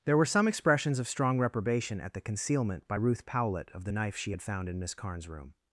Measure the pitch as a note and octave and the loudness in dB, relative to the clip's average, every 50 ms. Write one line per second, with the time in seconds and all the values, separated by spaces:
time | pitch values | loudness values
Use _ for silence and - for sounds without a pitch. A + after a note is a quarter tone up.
0 | _ D3 D3 D3+ D#3+ - - G#3 G#3 A3 G#3+ - - E3 D3 C#3+ - D3+ C#3 B2+ | _ 4 6 6 6 6 4 4 4 4 0 2 4 4 4 4 4 0 0 0
1 | B2 - - - C3+ B2+ C3 B2+ B2 A#2 - A#2 G2 A#2+ A#2+ A#2+ - - A2+ F#2 | -2 -4 0 0 2 2 4 2 2 2 0 0 0 2 0 0 0 -2 -6 -6
2 | D#2 F#2 - G2 - - G#2+ G2+ - - C#3+ C#3 A#2+ G2+ F#2+ D#2+ _ - G#2 G2+ | -6 -6 -8 -8 -6 -4 -4 -4 0 0 0 2 2 0 -2 -4 _ -4 -2 2
3 | A2 B2 A#2+ - - - - B2 A#2+ A2 F#2+ E2+ C#2+ - - F2+ F2+ G2+ G2+ G#2+ | 2 2 2 0 -4 -6 -2 -2 0 0 -2 -4 -6 -8 -12 -8 -6 -4 -2 -2
4 | G#2+ G#2 - - - G#2 G2+ F2+ - - G2+ F#2+ F2+ F2+ F2+ F2+ F2+ F2 - - | -2 -2 -4 -6 -6 -6 -6 -6 -4 -6 -4 -4 -4 -4 -4 -4 -6 -6 -8 -8
5 | - F#2+ F2 E2+ D#2+ E2+ D#2+ D2+ C#2 C#2 D2 _ _ _ | -8 -8 -8 -8 -8 -10 -12 -12 -14 -16 -18 _ _ _